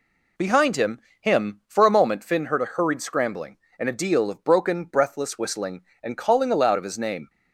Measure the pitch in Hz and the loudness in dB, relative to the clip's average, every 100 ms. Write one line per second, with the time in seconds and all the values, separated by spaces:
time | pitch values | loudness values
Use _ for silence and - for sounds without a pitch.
0 | _ _ _ _ 190 262 302 147 107 113 | _ _ _ _ 0 2 2 2 0 -2
1 | _ _ 220 156 104 104 _ - 214 214 | _ _ 2 2 0 -8 _ 4 6 6
2 | 139 104 - 170 139 143 120 - 170 139 | 2 0 -2 -4 -2 -4 -4 -2 -2 -2
3 | - 151 120 90 73 _ _ - 127 120 | -4 -4 -4 -4 -12 _ _ -6 -6 -4
4 | 190 147 104 95 - 175 185 175 175 139 | 0 0 0 -4 2 2 2 -6 -2 0
5 | 139 - 139 - 113 110 95 92 _ _ | 0 -2 -8 -6 -6 -4 -8 -8 _ _
6 | 117 120 - 247 262 190 123 98 95 98 | -12 -4 0 2 2 2 2 2 -4 -6
7 | 113 92 71 _ _ | -6 -6 -10 _ _